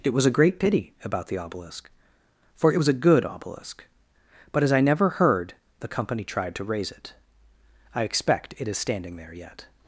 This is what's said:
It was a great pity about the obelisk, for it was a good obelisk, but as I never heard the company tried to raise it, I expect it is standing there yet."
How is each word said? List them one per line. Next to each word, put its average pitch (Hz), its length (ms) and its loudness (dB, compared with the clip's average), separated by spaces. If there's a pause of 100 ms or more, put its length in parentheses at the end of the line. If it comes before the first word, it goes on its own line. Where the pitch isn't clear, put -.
It 135 100 0
was 131 120 2
a 135 60 6
great 156 280 2
pity 196 440 0
about 98 240 -6
the 98 100 -6
obelisk, 85 540 -12 (640)
for 160 180 4
it - 60 2
was 147 120 4
a 127 140 0
good 160 220 6
obelisk, - 600 -12 (680)
but 147 100 2
as 139 80 2
I 135 80 4
never 151 320 4
heard 98 440 2 (260)
the - 80 -10
company 113 340 -4
tried 90 340 -6
to 98 60 -8
raise 104 300 -4
it, - 220 -20 (800)
I 117 100 -2
expect - 560 -2
it 117 100 -6
is 101 80 -4
standing 87 400 -6
there 82 160 -16
yet." 85 360 -16 (200)